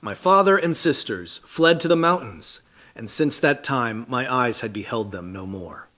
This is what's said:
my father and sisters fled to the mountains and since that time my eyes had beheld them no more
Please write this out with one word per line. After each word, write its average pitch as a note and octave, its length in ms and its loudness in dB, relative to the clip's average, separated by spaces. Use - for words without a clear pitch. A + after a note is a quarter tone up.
my G#3 120 -8
father G3 420 4
and E3+ 180 0
sisters G#2 680 -2
fled E3 360 4
to F3 60 0
the E3+ 120 4
mountains D#3+ 640 -2
and A2+ 140 -10
since D3 300 2
that D3 260 0
time A#2 420 -2
my B2+ 260 -4
eyes B2 280 0
had A2 100 -6
beheld G#2 400 -6
them F#2 220 -10
no F#2+ 120 -10
more F#2+ 420 -12